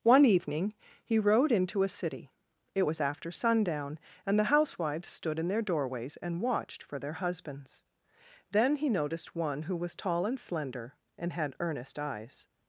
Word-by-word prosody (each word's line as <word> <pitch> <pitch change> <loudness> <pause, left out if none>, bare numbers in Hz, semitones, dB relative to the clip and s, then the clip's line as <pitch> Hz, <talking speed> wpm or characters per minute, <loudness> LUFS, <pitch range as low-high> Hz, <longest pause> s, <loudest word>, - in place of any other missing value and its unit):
One 260 +5 +10
evening 180 - +2 0.3
he 225 -2 +2
rode 220 +8 +5
into 195 -2 +3
a 195 - +1
city. 145 -8 -5 0.4
It 195 - +3
was 160 -2 0
after 145 +3 -1
sundown, 170 -9 +2 0.3
and 200 +2 +2
the 210 - +5
housewives 175 - +2
stood 160 -1 -4
in 165 +2 0
their 215 +4 +1
doorways 140 - -2
and 175 0 -4
watched 245 +1 -2
for 145 - -7
their 145 +3 -6
husbands. 160 -6 -6 0.7
Then 245 +8 +5
he 295 +1 0
noticed 165 - -2
one 155 -2 -2
who 180 +2 -2
was 175 0 -4
tall 175 -2 -1
and 245 +5 -1
slender, 135 -6 -5 0.2
and 175 0 -3
had 150 -5 -2
earnest 150 -6 -4
eyes. 135 -5 -6
170 Hz, 170 wpm, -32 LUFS, 145-210 Hz, 0.7 s, One